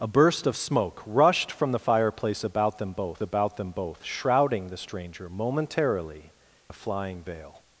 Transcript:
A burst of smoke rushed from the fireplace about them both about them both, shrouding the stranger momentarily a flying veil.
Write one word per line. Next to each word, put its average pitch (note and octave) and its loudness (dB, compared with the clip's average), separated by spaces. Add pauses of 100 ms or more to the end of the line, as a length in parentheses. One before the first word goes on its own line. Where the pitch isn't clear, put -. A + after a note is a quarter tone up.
A A2+ -4
burst D3 4
of B2 0
smoke G#2+ -2
rushed D3 4
from C3+ 0
the A#2 0
fireplace A2 0
about G#2+ 0
them G2 -6
both F2+ -4
about G#2 0
them F#2+ -6
both, F2 -6
shrouding B2+ 0
the F2+ -10
stranger F2 -10
momentarily G#2 -2 (340)
a - -18
flying G2 -6
veil. D#2+ -12 (160)